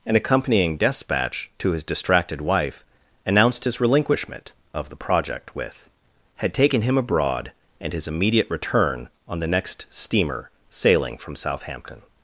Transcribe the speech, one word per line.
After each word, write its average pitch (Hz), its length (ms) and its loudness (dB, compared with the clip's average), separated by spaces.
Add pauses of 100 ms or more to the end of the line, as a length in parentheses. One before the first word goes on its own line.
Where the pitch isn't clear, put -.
An 110 100 0
accompanying 107 600 2
despatch 76 800 -2
to 98 120 0
his 80 120 -2
distracted 82 580 0
wife 78 420 -2 (420)
announced 107 400 4
his 123 160 -2
relinquishment - 720 0 (200)
of 73 160 -6
the 71 60 -14
project 82 600 -2
with 60 280 -10 (540)
had 101 160 -2
taken 131 280 4
him 127 160 2
abroad 73 540 0 (300)
and 78 100 -4
his 80 160 -6
immediate 101 420 2
return 78 600 0 (180)
on 85 120 -4
the 82 80 -2
next - 420 -2
steamer 73 600 -2 (180)
sailing 71 480 2
from - 180 -10
Southampton. 65 640 -8 (220)